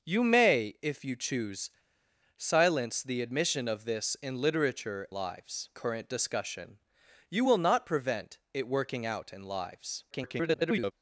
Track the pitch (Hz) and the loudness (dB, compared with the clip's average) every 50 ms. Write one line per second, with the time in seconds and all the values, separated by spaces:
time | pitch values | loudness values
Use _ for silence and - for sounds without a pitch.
0 | _ 160 175 226 247 233 233 247 240 208 156 120 107 104 - _ - 151 143 - | _ -2 0 2 4 6 6 8 8 8 6 4 2 -2 -6 _ -4 -6 -4 -4
1 | - 135 127 120 - - 139 123 110 101 98 98 - - _ _ _ _ _ _ | -6 -6 -6 -4 -4 -2 -2 -2 -2 -4 -6 -8 -10 -12 _ _ _ _ _ _
2 | _ _ _ _ _ _ _ _ - - 170 160 170 180 165 139 120 113 - - | _ _ _ _ _ _ _ _ -4 2 4 6 6 6 4 2 0 -2 -4 -6
3 | - 131 127 123 120 117 123 143 170 - - 143 123 117 110 104 110 117 113 110 | -4 -4 -2 -2 -2 -2 0 0 0 0 0 0 0 -2 -2 -2 -2 -4 -2 -2
4 | - - - - - 135 131 123 131 156 151 160 151 131 - - - 110 101 98 | -2 -4 -6 -6 -6 -6 -4 0 0 2 2 4 2 2 0 -2 -8 -6 -6 -6
5 | 98 - 95 98 95 87 90 90 _ - - - - - _ - - 120 113 113 | -8 -8 -6 -4 -4 -4 -6 -10 _ -12 -10 -10 -10 -12 _ -6 -4 -4 -4 -4
6 | 104 _ 127 120 - - - 110 98 - - 95 87 - 101 _ _ _ _ _ | -6 _ -4 -4 -4 -2 -2 -4 -4 -4 -10 -10 -12 -14 -18 _ _ _ _ _
7 | _ _ - - _ _ 165 214 254 262 240 190 165 175 226 240 - - 165 143 | _ _ -20 -20 _ _ 0 2 6 6 6 6 6 4 4 4 2 0 -2 0
8 | 123 131 117 104 87 _ - _ _ _ - 135 123 117 131 135 131 - - 123 | 2 0 -2 -2 -4 _ -18 _ _ _ -6 -6 -2 0 0 -2 0 -2 -4 -4
9 | 113 113 110 95 80 - - 98 98 95 98 95 90 90 - _ - - - - | -4 -4 -4 -4 -6 -10 -14 -14 -8 -6 -4 -4 -4 -6 -10 _ -12 -12 -12 -12
10 | _ _ - 143 127 - - - 165 160 160 - 165 160 226 190 107 101 _ _ | _ _ -8 -8 -8 -6 -4 -4 0 0 0 0 0 0 0 0 0 -4 _ _